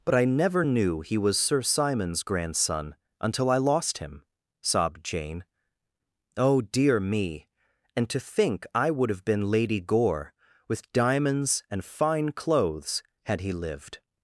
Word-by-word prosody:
But - - +2
I 125 0 +5
never 175 +8 +3
knew 105 - +1
he 110 +8 -3
was 100 -2 +2
Sir 140 +5 +3
Simon's 120 - +1
grandson 80 -5 -1 0.2
until 130 +4 0
I 130 - +4
lost 145 +5 +2
him," 75 -3 -13 0.4
sobbed 85 0 +1
Jane. 85 +1 -6 0.9
"Oh, 130 +1 +4
dear 130 0 +3
me, 95 -6 -3 0.5
and 120 -1 +1
to 135 - -2
think 210 - -1
I 160 +2 +3
would 130 -6 0
have 95 -2 -5
been 105 -2 0
Lady 110 -2 +1
Gore, 110 +6 0 0.4
with - - -5
diamonds 140 +2 +2
and 95 -3 -6
fine 155 -1 0
clothes, 80 - 0 0.2
had 85 - -3
he 95 0 -4
lived." 80 -5 -9
110 Hz, 150 wpm, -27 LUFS, 85-135 Hz, 0.9 s, I